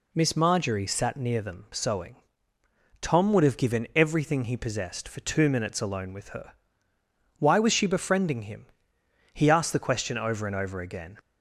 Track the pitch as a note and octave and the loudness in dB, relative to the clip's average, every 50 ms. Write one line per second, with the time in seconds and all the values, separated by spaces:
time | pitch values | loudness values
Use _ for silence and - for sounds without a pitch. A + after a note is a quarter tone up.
0 | _ _ _ D#3+ D#3+ D3+ - D#3 D#3+ E3+ F3+ F3+ - C3 A2 G2+ G2 F#2 - - | _ _ _ 0 0 0 2 2 2 4 4 2 2 0 -2 -2 -2 -4 -2 -2
1 | B2+ A#2+ - D3 B2 A#2+ A#2+ A2+ G2+ G#2 F2 F#2 G#2 _ - - - B2+ G#2+ F#2 | -2 -2 -2 -4 -4 -2 -2 -2 -4 -6 -12 -12 -18 _ -10 -4 -2 -2 -2 -4
2 | E2+ F2 B2 _ _ _ _ _ _ _ _ _ _ _ _ _ _ _ _ _ | -6 -10 -16 _ _ _ _ _ _ _ _ _ _ _ _ _ _ _ _ _
3 | - - D#3 E3+ F#3+ G#3+ G#3+ F#3 D3+ C#3 A#2+ - C#3 A2+ A#2 A2+ A#2 - _ D#3 | -2 2 4 4 4 6 6 6 6 6 4 2 -2 0 0 -2 -4 0 _ 2
4 | D#3+ D3+ D#3+ E3 C#3 - D3+ C3+ A#2+ G#2 B2+ - - A#2+ G2+ G#2+ F#2 E2+ - - | 2 4 2 -2 -2 -2 -4 -4 -2 -4 -4 -4 -4 -6 -6 -6 -6 -6 -10 -12
5 | - - - - _ - - D3+ D#3 D3 C3+ A#2+ A2 G2+ - - A#2 G2+ G2 F#2+ | -14 -12 -16 -10 _ -2 2 4 4 4 4 0 -2 -2 -4 -4 -4 -4 -4 -6
6 | F#2+ F#2 F#2+ G2+ - - - - - - - _ _ _ _ _ _ _ _ _ | -6 -8 -10 -12 -14 -12 -14 -14 -14 -14 -20 _ _ _ _ _ _ _ _ _
7 | _ _ _ _ _ _ _ _ D3 D3 E3 G#3 A3 A#3 - - G#3+ F3+ G3 F3 | _ _ _ _ _ _ _ _ 4 4 4 4 4 2 2 2 2 0 0 -2
8 | - - F#3 F#3+ F#3+ D#3+ C#3+ A#2 G#2 G2+ G#2 G#2+ B2 _ _ _ _ _ _ _ | 0 0 0 2 2 -2 -2 -4 -6 -10 -12 -16 -16 _ _ _ _ _ _ _
9 | _ _ _ _ _ _ _ - D3+ D3 D#3 E3 D#3 - - C#3+ - - B2+ A#2 | _ _ _ _ _ _ _ 2 4 6 6 4 2 0 -4 -2 -2 0 -2 -2
10 | - - B2 A2+ A2 A2+ A2+ G2+ G#2+ G2+ G2 F#2+ G2 F#2 F#2+ F#2 F2+ F2+ - F#2 | -2 -6 -6 -4 -2 -2 -2 -2 -4 -4 -2 -4 -4 -4 -6 -8 -8 -8 -10 -12
11 | E2 E2 G#2 - _ _ _ _ | -12 -14 -18 -20 _ _ _ _